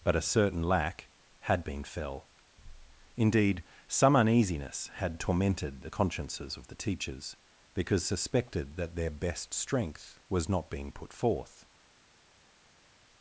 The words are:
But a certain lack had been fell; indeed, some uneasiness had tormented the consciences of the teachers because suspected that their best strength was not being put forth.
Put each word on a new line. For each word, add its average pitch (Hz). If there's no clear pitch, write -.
But 87
a 82
certain 95
lack 82
had 87
been 71
fell; 69
indeed, 104
some 143
uneasiness 107
had 82
tormented 87
the -
consciences 73
of 67
the -
teachers 85
because 92
suspected 92
that 85
their 82
best 85
strength -
was 87
not 90
being 71
put -
forth. -